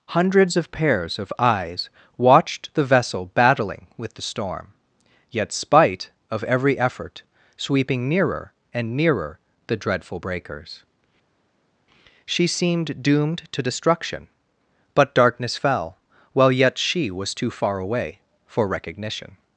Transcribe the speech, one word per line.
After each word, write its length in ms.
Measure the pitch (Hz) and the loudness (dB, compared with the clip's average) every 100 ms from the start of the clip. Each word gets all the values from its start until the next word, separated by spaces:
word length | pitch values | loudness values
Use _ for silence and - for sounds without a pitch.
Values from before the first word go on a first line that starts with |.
| - | -2
Hundreds 500 | 165 185 196 190 175 | 0 4 4 4 2
of 140 | 156 | -4
pairs 480 | - 156 107 82 - | -2 0 0 -2 -8
of 120 | 98 - | -8 0
eyes 500 | 120 104 85 87 - _ _ - | 2 2 -4 -8 -12 _ _ 2
watched 560 | 123 143 - - - | 6 6 6 -12 -6
the 100 | - | -4
vessel 480 | 131 131 117 95 92 | 2 2 2 -8 -4
battling 540 | - 120 139 101 82 - - | 2 4 4 -2 -8 -16 -14
with 180 | 117 | -14
the 60 | - | -12
storm, 520 | - - 98 80 85 _ _ _ _ _ _ | -10 -6 -6 -8 -12 _ _ _ _ _ _
yet 220 | 113 98 | -4 -4
spite 600 | - - 147 143 90 - _ _ | -6 4 6 6 0 -12 _ _
of 140 | 110 | -8
every 320 | - 127 139 131 | -2 0 2 2
effort 460 | 123 - 80 - _ _ _ | -2 -4 -14 -14 _ _ _
sweeping 540 | - - 139 131 131 127 | -12 -2 0 0 -2 -2
nearer 420 | 175 151 78 - _ _ | 0 0 -2 -10 _ _
and 240 | 120 113 127 | -6 -4 0
nearer 420 | 165 117 76 73 _ _ - | 0 0 -4 -12 _ _ -6
the 100 | 110 | -4
dreadful 420 | 110 92 - 90 | -2 -4 -6 -10
breakers. 680 | 92 90 - 76 90 - _ _ _ _ _ _ _ _ _ _ _ _ _ _ | -6 -8 -8 -16 -16 -20 _ _ _ _ _ _ _ _ _ _ _ _ _ _
She 220 | - - 175 | -8 -2 0
seemed 540 | - 175 170 156 131 | 0 -2 0 -4 -2
doomed 420 | 139 143 151 170 - | 2 2 2 -4 -8
to 120 | - | -6
destruction, 640 | 123 - 165 165 - 71 73 _ _ _ _ _ _ | -6 -2 0 0 -4 -12 -14 _ _ _ _ _ _
but 200 | - 139 | 0 2
darkness 400 | - 123 - 120 | 4 4 2 -8
fell 460 | - 143 120 82 - _ _ _ | -4 -2 -2 -4 -14 _ _ _
while 180 | 131 131 | 4 4
yet 280 | 131 127 - | 6 2 2
she 320 | - 180 120 | -4 -2 -4
was 240 | 90 98 | -6 -8
too 160 | - 120 | -6 -6
far 260 | - 107 98 | -2 -2 -2
away 400 | 92 120 85 - _ _ _ | -4 -4 -6 -10 _ _ _
for 200 | - 101 | -2 -2
recognition. 680 | 95 - 82 107 - - 95 _ | -2 -6 -10 -10 -10 -14 _ _